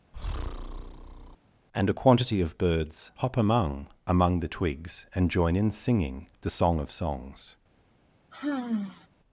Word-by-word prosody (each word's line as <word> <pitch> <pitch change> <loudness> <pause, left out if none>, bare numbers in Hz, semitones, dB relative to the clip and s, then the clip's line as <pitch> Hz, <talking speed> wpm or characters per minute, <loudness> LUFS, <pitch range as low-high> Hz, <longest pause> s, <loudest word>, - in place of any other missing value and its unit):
And 95 +1 +1
a - - +4
quantity 125 -5 +5
of 85 0 -3
birds 80 -3 -1
hop 130 0 -2
among 100 - +2 0.2
among 90 -1 +4
the 85 - -4
twigs 80 -5 -5
and 90 -2 +2
join 85 -2 +3
in 105 +3 +3
singing 100 - 0
the - - -2
Song 85 -3 +3
of 70 - -7
Songs. 65 -2 -6
90 Hz, 115 wpm, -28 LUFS, 80-105 Hz, 0.2 s, quantity